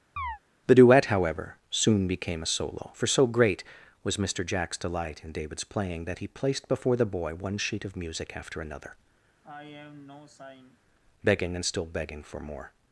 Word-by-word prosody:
The 130 - +9
duet, 130 +2 +11
however, 90 -7 -2
soon 100 -4 +3
became 90 -2 -4
a - - -9
solo, - - -3
for - - -3
so 140 - +6
great 120 -1 +3 0.4
was - - -2
Mister - - -2
Jack's - - -3
delight 85 -3 -6
in 80 - -13
David's 75 0 -7
playing 90 -6 -6
that 90 -1 -7
he 100 - -8
placed 135 +4 -4
before 130 -1 +1
the 120 -2 +2
boy 85 -5 -6
one 95 +4 -6
sheet 105 0 -3
of 95 -2 -10
music 85 -3 -8
after 80 - -10
another, 75 -3 -13 2.3
begging 90 -1 +2
and 90 0 -5
still 85 - -1
begging 80 -2 -8
for - - -13
more. 75 0 -13
90 Hz, 165 wpm, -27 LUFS, 80-110 Hz, 2.3 s, duet